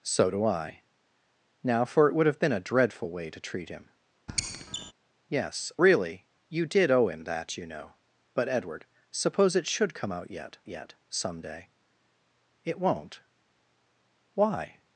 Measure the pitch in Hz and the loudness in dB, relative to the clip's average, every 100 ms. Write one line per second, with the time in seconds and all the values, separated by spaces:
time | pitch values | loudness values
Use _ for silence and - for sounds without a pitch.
0 | - - 92 98 107 87 78 - _ _ | -2 2 2 4 0 0 -4 -12 _ _
1 | _ _ _ _ _ _ 127 117 123 - | _ _ _ _ _ _ -2 0 2 6
2 | 147 160 156 135 160 104 90 123 120 - | 6 6 2 2 0 0 2 2 2 0
3 | 87 87 82 - - 95 82 80 - _ | -8 -6 -8 -10 -8 -8 -8 -14 -16 _
4 | _ _ - - - - - - - _ | _ _ -8 -8 -8 -14 -12 -12 -14 _
5 | _ _ _ 143 90 - - - 185 156 | _ _ _ -4 -4 -6 -10 4 6 6
6 | 87 92 _ _ _ 156 160 202 165 127 | 2 -6 _ _ _ -4 0 2 6 6
7 | 107 80 80 82 82 - 82 78 73 _ | 4 0 -6 -6 -6 -10 -10 -12 -14 _
8 | _ _ _ - 123 127 90 78 - _ | _ _ _ -4 0 -2 -4 -12 -14 _
9 | _ - 165 - 196 175 156 - 202 - | _ -4 -2 4 4 4 -2 -2 -2 -2
10 | 104 87 87 87 71 - - 82 64 - | -6 -6 -8 -12 -12 -16 -14 -14 -14 -20
11 | _ - 101 82 80 80 92 _ _ _ | _ -6 -6 -6 -10 -14 -16 _ _ _
12 | _ _ _ _ _ _ 165 175 180 90 | _ _ _ _ _ _ -8 -2 0 -2
13 | 82 - _ _ _ _ _ _ _ _ | -6 -18 _ _ _ _ _ _ _ _
14 | _ _ _ - 214 131 78 - _ | _ _ _ 0 0 0 -6 -12 _